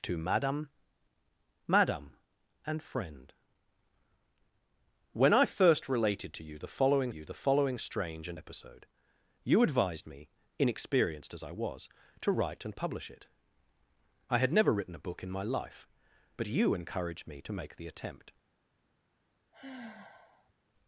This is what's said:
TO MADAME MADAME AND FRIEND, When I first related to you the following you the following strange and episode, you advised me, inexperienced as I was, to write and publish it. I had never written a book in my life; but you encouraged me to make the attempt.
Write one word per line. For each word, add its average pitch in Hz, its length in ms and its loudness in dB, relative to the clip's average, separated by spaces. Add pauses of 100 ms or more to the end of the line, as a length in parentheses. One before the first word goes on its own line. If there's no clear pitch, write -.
TO 90 160 -2
MADAME 135 540 0 (960)
MADAME 123 480 2 (500)
AND 156 160 -2
FRIEND, 78 520 -6 (1800)
When 131 180 6
I 247 140 8
first - 420 6
related 107 460 2
to - 100 -10
you 78 140 -8
the 82 160 -10
following 135 400 4
you 78 140 -8
the - 160 -10
following 139 400 2
strange 82 500 -4
and 85 120 -8
episode, 64 520 -12 (580)
you 180 180 6
advised 110 460 2
me, 76 220 -14 (280)
inexperienced 113 760 0
as 78 100 -10
I 76 80 -10
was, 90 360 -6 (340)
to - 100 0
write 92 340 0
and 107 100 -6
publish - 360 -6
it. - 160 -20 (1040)
I 123 80 4
had 127 160 2
never 185 180 6
written 98 220 0
a - 120 -10
book 90 160 -6
in 95 80 -6
my 95 120 -4
life; 113 440 -6 (520)
but 107 100 -2
you 147 260 2
encouraged 87 540 -4
me 73 140 -10
to - 100 -8
make 85 240 -6
the 82 120 -10
attempt. - 440 -10 (2500)